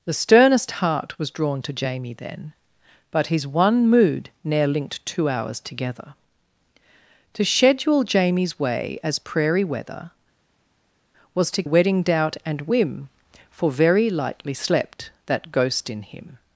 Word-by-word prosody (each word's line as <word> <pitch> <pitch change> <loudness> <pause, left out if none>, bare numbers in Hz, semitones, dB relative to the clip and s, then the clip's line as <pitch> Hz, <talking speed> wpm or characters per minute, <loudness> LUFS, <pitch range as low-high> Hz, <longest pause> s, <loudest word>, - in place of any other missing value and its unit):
The 165 - -4
sternest 245 - +6
heart 165 -6 -3
was 155 -3 -4
drawn 145 -3 -3
to 135 +3 -8
Jamie 130 -2 -6
then. 155 +5 -13 0.6
But 155 -2 0
his 160 -3 -1
one 195 - +3
mood 225 -10 +3
ne'er 150 -1 0
linked 140 0 -4
two 165 -5 -2
hours 130 - -5
together. 125 +3 -9 1.2
To 210 -2 -1
schedule 265 - +4
Jamie's 180 -4 0
way, 125 -5 -4
as 155 -2 -2
prairie 160 +5 0
weather, 170 +1 -8 1.2
Was 180 -2 0
to 195 - -2
wedding 180 +4 +3
doubt 160 -3 0
and 150 -2 -5
whim; 185 - -2 0.4
For 165 -3 -2
very 175 - +3
lightly 145 -4 -5
slept - - -3
that 160 - -4
ghost 130 0 0
in 105 -3 -9
him. 100 - -19
160 Hz, 140 wpm, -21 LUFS, 140-190 Hz, 1.2 s, sternest